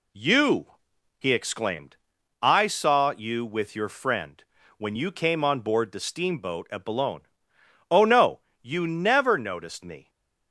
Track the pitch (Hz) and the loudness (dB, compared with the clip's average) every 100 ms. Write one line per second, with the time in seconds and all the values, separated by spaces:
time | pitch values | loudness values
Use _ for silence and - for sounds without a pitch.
0 | _ 98 127 254 285 117 - _ _ _ | _ -6 2 4 4 2 -2 _ _ _
1 | _ _ 135 117 - - 110 82 69 _ | _ _ 0 0 0 -4 -4 -4 -12 _
2 | _ _ _ _ 123 175 214 - 160 143 | _ _ _ _ 4 4 2 0 2 2
3 | 139 120 110 117 117 110 101 110 104 - | 2 -2 -6 -6 -4 -4 -4 -6 -8 -4
4 | 131 113 76 71 _ _ _ _ 107 107 | -2 -2 -4 -16 _ _ _ _ -6 -4
5 | 175 - 165 165 147 135 110 110 113 98 | -6 -2 0 2 0 0 0 0 -2 -6
6 | - - 180 160 92 85 85 104 113 113 | -10 -6 -4 -4 -6 -8 -8 -10 -6 -4
7 | 135 80 _ _ _ _ _ _ _ 175 | -4 -6 _ _ _ _ _ _ _ 4
8 | 214 247 135 67 _ _ 120 175 165 165 | 6 6 4 0 _ _ -8 -4 -4 -2
9 | 190 269 262 196 104 87 82 - 90 76 | 2 2 2 0 -2 -8 -10 -14 -14 -16
10 | _ _ _ _ _ | _ _ _ _ _